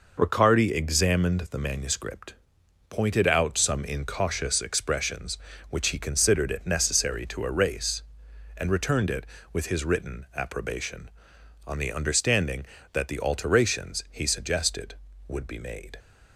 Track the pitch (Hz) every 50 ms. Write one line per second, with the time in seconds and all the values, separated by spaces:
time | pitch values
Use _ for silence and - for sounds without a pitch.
0 | _ - - - 87 - - - 113 107 113 113 113 95 - 80 80 78 78 76
1 | 92 90 90 90 90 87 90 90 80 - - 69 71 71 67 69 69 67 - -
2 | - - - - - - - _ _ _ _ _ _ _ _ _ _ _ - -
3 | 110 107 101 110 95 87 80 82 82 76 - - - - 76 69 73 73 73 71
4 | 71 - - - 98 92 - - 78 65 - - - - - - - - 76 67
5 | - - - - - 76 - - - - - - - - - - - - - 76
6 | - 78 71 - - - 104 - 71 64 62 - - - 85 82 - - - -
7 | - 69 62 58 60 - - - 65 64 65 87 98 90 - - - - - -
8 | - - - - - - - - - - - - 87 87 95 90 - - 143 127
9 | 107 80 67 67 - - - - - - - 85 78 - 92 80 73 80 90 -
10 | - 73 62 60 67 - - 69 65 - - 67 65 - 62 64 - - - -
11 | - - - - - - - - - - - - - - 73 73 71 62 55 76
12 | 76 - - - - 123 120 107 85 71 64 65 67 - - - - - - 69
13 | 69 - 73 58 - 71 73 - - 73 87 120 120 - - - 50 50 - -
14 | - - - - 76 73 - - - - 87 82 80 - - - - - - -
15 | - - - - - - 67 69 64 62 58 57 60 62 57 - 50 50 - -
16 | - - - - - - -